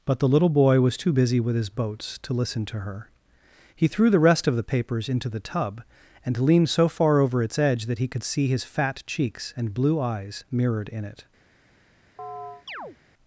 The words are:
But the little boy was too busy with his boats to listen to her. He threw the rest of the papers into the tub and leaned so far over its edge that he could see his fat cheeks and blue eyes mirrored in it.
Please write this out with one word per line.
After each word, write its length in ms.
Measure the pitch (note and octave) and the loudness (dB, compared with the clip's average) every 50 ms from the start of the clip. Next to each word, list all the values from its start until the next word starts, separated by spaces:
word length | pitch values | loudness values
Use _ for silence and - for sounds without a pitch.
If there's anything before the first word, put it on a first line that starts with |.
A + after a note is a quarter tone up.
| _ | _
But 140 | - C3 - | -2 0 2
the 100 | C#3+ C3 | 2 4
little 200 | C3 D#3 F3+ F3 | 4 4 4 4
boy 300 | D3 C#3+ C#3 C3+ C3 C3 | 4 4 6 6 6 6
was 180 | B2+ B2+ A#2+ | 4 2 0
too 160 | - - F#3 | 0 -2 0
busy 280 | D3 B2+ B2+ A#2 B2 B2 | 2 2 2 2 2 0
with 160 | A2+ A#2+ A#2 | 0 0 -2
his 140 | A#2 A2+ G2 | -2 -4 -4
boats 480 | - - A#2 G#2+ G#2+ A2+ - - - - | -4 -6 -6 -6 -6 -10 -12 -14 -14 -14
to 120 | - - B2+ | -8 -6 -4
listen 300 | A#2+ B2 - - A2+ G#2+ | -4 -4 -4 -4 -6 -6
to 140 | G2+ - G#2+ | -6 -6 -8
her. 300 | G2 G#2 F#2+ G2+ A2 _ _ _ _ _ _ _ _ _ _ _ _ _ _ | -8 -8 -10 -12 -14 _ _ _ _ _ _ _ _ _ _ _ _ _ _
He 140 | - D#3+ D#3 | 0 0 0
threw 220 | - - A3 A#3 | 2 4 4 4
the 80 | G3+ E3+ | 6 6
rest 280 | D#3 E3 E3 - - | 6 6 4 4 0
of 100 | D3+ B2 | 0 0
the 60 | A#2 | 0
papers 460 | G#2+ - - B2 A#2 - A#2+ A2+ G#2+ - | -2 -2 -2 -2 -2 -2 -4 -6 -4 -2
into 200 | C3 B2 - B2 | -4 -2 -2 -4
the 120 | G#2+ A2 | -8 -8
tub 420 | - - - F3 C3+ G2+ G2+ A#2 - _ _ _ _ _ _ _ _ | -10 -6 -6 -4 -4 -4 -8 -12 -18 _ _ _ _ _ _ _ _
and 140 | - B2 A2+ | -6 -2 0
leaned 300 | C3 C#3+ E3+ E3+ E3 - | 4 4 6 4 4 2
so 200 | - - E3 E3 | 4 2 2 2
far 320 | - - E3 D#3 D3+ C#3+ | 2 2 2 4 6 4
over 220 | C#3 B2+ B2 B2 | 4 4 2 0
its 160 | A#2 A2 - - | -2 0 0 0
edge 280 | D3 C#3+ B2+ A#2+ A2 | 2 2 2 0 -2
that 120 | A#2 B2 A2+ | -6 -4 -4
he 100 | C3 B2 | -4 -4
could 160 | - B2 - | -4 -6 -6
see 220 | - - D3 C#3 | -4 -2 -2 0
his 180 | B2+ C3 A#2+ - | 0 0 -2 -4
fat 380 | - - - C#3+ C3+ C3+ - - | -6 -4 -2 -2 -2 -4 -8 -12
cheeks 480 | - - - C#3+ A2+ - - - - - | -10 -4 -2 -2 -2 -4 -8 -14 -12 -6
and 180 | B2+ A#2 A2 G2 | -6 -6 -4 -2
blue 260 | A#2+ C3 D3 D#3+ D#3 | 0 0 0 0 0
eyes 440 | C3 A#2+ A2+ G#2 G2 G2+ G#2 - - _ | -2 -4 -4 -6 -8 -10 -14 -16 -12 _
mirrored 380 | B2+ A#2+ B2 B2 A2+ G#2+ G#2 - | -2 0 0 0 0 -2 -6 -8
in 160 | - A2 G#2 | -8 -10 -10
it. 220 | G2+ - - - _ _ _ _ _ _ _ _ _ _ _ _ _ _ _ _ _ _ - F5+ F5+ F5+ F5+ F5+ F5+ F5+ F5+ B5 A#5+ F5+ F#5 F#5+ A#4+ C#4+ _ _ _ _ _ _ | -10 -12 -18 -20 _ _ _ _ _ _ _ _ _ _ _ _ _ _ _ _ _ _ -16 -14 -14 -12 -12 -12 -14 -16 -18 _ -16 -14 -14 -14 -16 -18 _ _ _ _ _ _